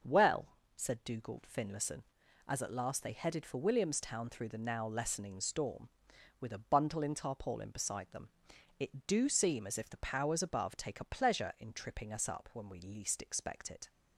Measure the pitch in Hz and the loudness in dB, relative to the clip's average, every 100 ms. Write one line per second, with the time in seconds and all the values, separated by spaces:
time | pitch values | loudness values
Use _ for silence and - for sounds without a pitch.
0 | 123 160 196 - - _ _ - - 117 | 6 8 8 6 -4 _ _ -6 -2 -2
1 | - 113 113 113 - - 104 98 - 76 | -2 -4 -4 -10 -6 -4 -4 -4 -4 -6
2 | - _ _ - - 135 - 120 123 135 | -12 _ _ -20 -4 -2 -2 -2 -2 -2
3 | 117 110 165 160 - 127 175 240 175 139 | -6 -2 -2 -2 -4 0 4 4 2 0
4 | - 113 120 - 113 110 117 117 110 110 | -4 -4 -6 -4 -6 -2 -2 0 0 -2
5 | 117 - 101 95 - - 135 - 113 _ | -2 -4 -6 -4 -2 0 0 -2 -14 _
6 | - - - _ 123 101 - 143 151 160 | -20 -20 -20 _ -8 -8 6 6 6 2
7 | 147 151 143 135 - 113 104 - - 101 | 0 0 -2 -2 -2 -4 -4 -4 -2 -2
8 | 90 - - _ - - - _ 135 139 | -6 -12 -14 _ -20 -20 -20 _ -6 -6
9 | - 208 277 - 190 131 101 - - - | 2 4 6 6 4 4 -2 -4 -6 -8
10 | - 135 147 160 180 123 95 - - - | -2 2 2 2 2 0 0 -2 -8 -8
11 | - - 254 - 98 - 113 - - - | -10 2 4 4 -2 -6 -12 -8 -8 -8
12 | 107 107 - 85 - 117 104 90 92 107 | -6 -4 -4 -4 -8 -12 -10 -10 -10 -6
13 | 98 - - - - - - - - _ | -2 -2 -2 -4 -4 -8 -12 -12 -14 _
14 | _ | _